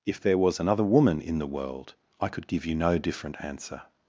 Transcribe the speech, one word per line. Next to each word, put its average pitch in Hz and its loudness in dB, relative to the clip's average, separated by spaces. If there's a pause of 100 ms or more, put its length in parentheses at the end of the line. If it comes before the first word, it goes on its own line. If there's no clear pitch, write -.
If 101 -4
there 95 4
was 92 4
another 101 2
woman 104 4
in 82 -4
the 73 -4
world, 67 -8 (260)
I 95 -2
could - -10
give 80 -4
you 82 -2
no 85 2
different 76 -6
answer." 71 -12 (260)